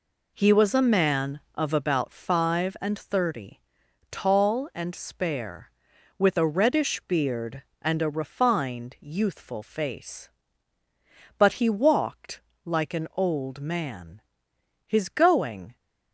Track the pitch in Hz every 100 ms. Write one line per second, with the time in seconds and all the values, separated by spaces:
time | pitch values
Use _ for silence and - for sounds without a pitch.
0 | _ _ _ - 202 208 208 262 254 208
1 | 151 139 139 143 _ - 151 151 143 135
2 | - - - 175 165 170 185 - 202 208
3 | - 196 175 127 98 - _ _ _ _
4 | _ - 190 196 202 233 285 - 175 -
5 | - - 175 143 107 87 - _ _ _
6 | _ _ 190 175 160 156 226 302 294 -
7 | _ 175 143 117 117 131 _ _ 156 165
8 | 156 147 151 - 247 196 131 123 120 -
9 | 147 165 214 - - 113 - - 147 101
10 | - - - _ _ _ _ _ _ _
11 | _ - - _ 202 - 226 202 285 240
12 | 113 - - - _ _ 165 165 156 165
13 | 160 - 185 151 135 131 147 175 151 98
14 | 82 104 _ _ _ _ _ _ _ 214
15 | 185 - 339 302 135 101 90 - _ _
16 | _